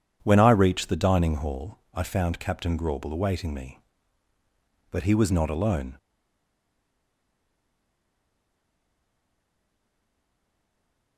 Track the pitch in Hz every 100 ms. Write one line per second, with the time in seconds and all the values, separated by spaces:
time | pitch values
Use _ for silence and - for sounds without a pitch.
0 | _ _ 110 101 113 107 95 90 - 85
1 | 95 92 82 76 76 67 76 - _ -
2 | 90 98 87 87 - 92 87 82 82 69
3 | 73 80 98 90 82 71 65 - _ _
4 | _ _ _ _ _ _ _ _ _ 82
5 | 82 107 101 87 78 78 107 82 65 65
6 | _ _ _ _ _ _ _ _ _ _
7 | _ _ _ _ _ _ _ _ _ _
8 | _ _ _ _ _ _ _ _ _ _
9 | _ _ _ _ _ _ _ _ _ _
10 | _ _ _ _ _ _ _ _ _ _
11 | _